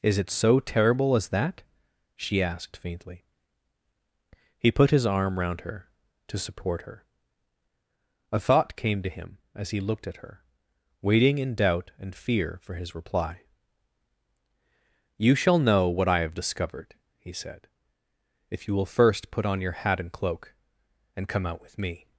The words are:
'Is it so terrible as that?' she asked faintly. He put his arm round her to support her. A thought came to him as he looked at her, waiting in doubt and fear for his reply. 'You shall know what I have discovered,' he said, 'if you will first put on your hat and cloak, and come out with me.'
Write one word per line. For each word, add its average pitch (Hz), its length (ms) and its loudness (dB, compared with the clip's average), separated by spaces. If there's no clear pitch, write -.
'Is 104 140 2
it 98 120 -2
so 120 300 4
terrible 127 560 2
as 107 140 0
that?' 127 320 -2
she - 260 -2
asked 87 360 -6
faintly. 87 460 -12
He 117 140 4
put 139 200 4
his 139 140 4
arm 95 340 0
round 87 220 -2
her - 280 -12
to 101 120 -6
support - 440 -6
her. - 220 -18
A 107 80 -2
thought - 360 2
came 104 280 -2
to 95 60 -4
him 90 280 -12
as 98 180 -8
he 104 80 -2
looked 104 280 -4
at 92 100 -12
her, - 260 -20
waiting 117 360 4
in 131 180 -4
doubt 92 440 0
and 95 160 -10
fear 90 460 -2
for 95 140 -12
his 87 200 -10
reply. 85 460 -6
'You 120 180 4
shall 175 240 4
know 101 300 4
what 90 180 0
I 87 120 2
have 82 200 -4
discovered,' - 560 -8
he 90 160 -16
said, - 340 -14
'if - 180 -10
you 101 60 -2
will 98 220 -2
first 117 360 4
put 104 140 -4
on 95 160 -2
your 90 220 -6
hat 95 160 0
and 87 120 -10
cloak, - 420 -6
and 98 120 -6
come 95 180 -4
out 85 160 -6
with - 160 -20
me.' 87 280 -8